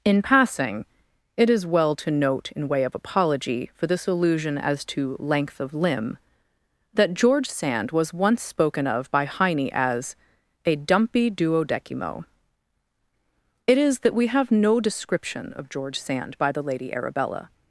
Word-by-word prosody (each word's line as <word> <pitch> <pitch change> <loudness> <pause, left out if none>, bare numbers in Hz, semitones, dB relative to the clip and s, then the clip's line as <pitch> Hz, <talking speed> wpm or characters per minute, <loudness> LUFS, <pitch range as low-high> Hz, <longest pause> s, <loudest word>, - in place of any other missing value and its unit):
In 200 -1 +4
passing, 265 +1 +3 0.5
it 235 - +6
is 235 -4 +4
well 165 -3 +2
to 160 - -5
note, 140 -3 0
in 150 - -5
way 140 -2 +1
of 130 - -4
apology 140 -9 -1
for - - -2
this 180 +3 -2
allusion 165 -5 +1
as 145 0 -2
to 135 -2 -4
"length 145 -1 -2
of 135 +2 -7
limb," 175 +4 -1 0.7
that 210 -5 +3
George 255 +8 +4
Sand 130 - -3
was 160 0 0
once 200 +6 +2
spoken 150 -5 -1
of 125 +1 -3
by 145 0 +2
Heine 150 -3 0
as 130 0 -1 0.5
"a 165 -2 +3
dumpy 225 +11 +2
duodecimo." 165 -5 -2 1.4
It 250 +2 +7
is 280 -3 +3
that 235 - +2
we 240 +1 +3
have 270 +1 +1
no 220 0 +5
description 200 -6 -4
of 135 - -13
George 135 -1 -6
Sand 130 -3 -6
by 140 -2 +2
the 145 +1 -5
Lady 130 -2 -6
Arabella. - - -4
160 Hz, 155 wpm, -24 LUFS, 140-210 Hz, 1.4 s, It